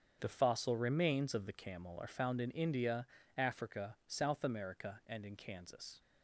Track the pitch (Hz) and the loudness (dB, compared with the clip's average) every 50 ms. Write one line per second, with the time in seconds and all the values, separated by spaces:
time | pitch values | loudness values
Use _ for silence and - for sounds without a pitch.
0 | _ _ _ - - - - - 135 123 117 - - 131 120 113 120 120 139 160 | _ _ _ -4 -4 -4 4 4 6 6 6 4 2 2 2 4 4 2 4 4
1 | 175 160 139 135 143 135 - 110 98 98 - - - 101 92 87 90 90 87 - | 4 4 4 2 2 2 0 -2 -2 -4 -8 -8 -10 -10 -8 -8 -8 -8 -6 -8
2 | - - - - 131 127 123 123 120 123 - 160 165 165 147 127 120 117 117 120 | -8 -8 -2 0 0 2 2 2 0 0 0 0 0 2 4 4 4 4 2 0
3 | 123 _ - - - - _ - 131 127 - - 127 110 - 107 101 104 110 _ | -2 _ -14 -20 -20 -8 _ 2 2 2 2 -2 -6 -4 -4 -6 -6 -6 -8 _
4 | _ _ - - 147 143 147 - - 139 117 107 98 92 90 _ - 101 98 - | _ _ -2 0 2 2 2 2 0 -2 0 -2 -4 -6 -6 _ -8 -8 -8 -10
5 | _ - 113 110 101 101 101 - - - 98 90 90 - - - - - - - | _ -8 -6 -6 -6 -8 -10 -10 -8 -8 -8 -8 -10 -12 -12 -12 -12 -12 -14 -16
6 | _ _ _ _ | _ _ _ _